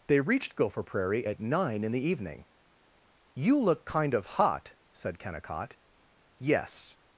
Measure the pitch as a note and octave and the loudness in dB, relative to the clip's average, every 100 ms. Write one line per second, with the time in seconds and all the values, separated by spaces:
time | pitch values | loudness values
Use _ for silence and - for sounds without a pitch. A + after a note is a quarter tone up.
0 | - C#3+ C#3+ C4 - - A2+ A2+ F#2+ G#2+ | 4 4 4 0 0 0 0 0 -4 -2
1 | F#2 A2 G#2+ F#2+ A2 D#3+ E3+ G#2+ A2 B2 | 0 0 -2 -4 -2 0 0 -2 -2 -2
2 | D3 E3 F2+ D2 - _ _ _ _ _ | -2 -2 -6 -10 -18 _ _ _ _ _
3 | _ _ _ - E3+ D4 G#3 D#3 - D#3 | _ _ _ -2 2 4 4 2 0 0
4 | D3+ A#2 F#2+ - F#3+ C#2+ - - _ - | 2 0 0 2 2 2 -8 -20 _ -8
5 | - E2+ F#2+ D#2+ - D#2+ A2+ - _ _ | -8 -8 -10 -10 -8 -8 -8 -12 _ _
6 | _ _ _ _ C3 A#2 - - - - | _ _ _ _ 0 0 0 -12 -14 -16
7 | _ | _